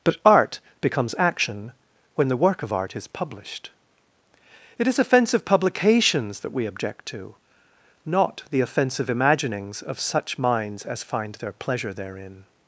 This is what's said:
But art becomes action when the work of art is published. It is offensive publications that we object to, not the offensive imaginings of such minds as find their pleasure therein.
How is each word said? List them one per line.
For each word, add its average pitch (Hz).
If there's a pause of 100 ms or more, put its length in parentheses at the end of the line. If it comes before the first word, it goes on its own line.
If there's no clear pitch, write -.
But 165
art 170 (220)
becomes 123
action 120 (420)
when 139
the 127
work 180
of 107
art 95
is 104
published. - (1080)
It 233
is 262
offensive 247
publications 185
that -
we 127
object 101
to, 104 (680)
not 175
the 135
offensive 131
imaginings 120
of 143
such -
minds 113
as 123
find 107
their 104
pleasure 117
therein. 95 (240)